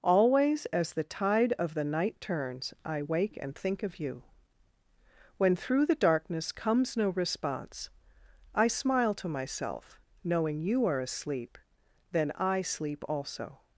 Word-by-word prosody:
"Always 270 Hz, +11 st, +6 dB
as 170 Hz, -1 st, -1 dB
the 160 Hz, -, -1 dB
tide 210 Hz, +9 st, +2 dB
of 170 Hz, -7 st, -3 dB
the 155 Hz, -2 st, -1 dB
night 160 Hz, +8 st, -1 dB
turns, 135 Hz, -8 st, -4 dB
I 155 Hz, -2 st, -3 dB
wake 165 Hz, +7 st, -1 dB
and 135 Hz, +1 st, -7 dB
think 190 Hz, +3 st, -3 dB
of 190 Hz, -4 st, -5 dB
you. 135 Hz, -5 st, -6 dB, 1.1 s
When 190 Hz, -2 st, +5 dB
through 265 Hz, +10 st, +2 dB
the 335 Hz, -, +4 dB
darkness 160 Hz, -, +2 dB
comes 235 Hz, +3 st, +1 dB
no 210 Hz, -3 st, +3 dB
response, 180 Hz, -2 st, -3 dB, 0.7 s
I 220 Hz, +2 st, +6 dB
smile 245 Hz, -2 st, +2 dB
to 180 Hz, -, -6 dB
myself, 135 Hz, -4 st, -6 dB, 0.2 s
knowing 160 Hz, -3 st, 0 dB
you 230 Hz, +8 st, +2 dB
are 140 Hz, -9 st, +1 dB
asleep, 130 Hz, -1 st, -5 dB, 0.5 s
then 155 Hz, -3 st, +1 dB
I 190 Hz, 0 st, +1 dB
sleep 150 Hz, -4 st, -4 dB
also. 145 Hz, -2 st, -6 dB
175 Hz, 145 wpm, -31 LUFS, 150-215 Hz, 1.1 s, Always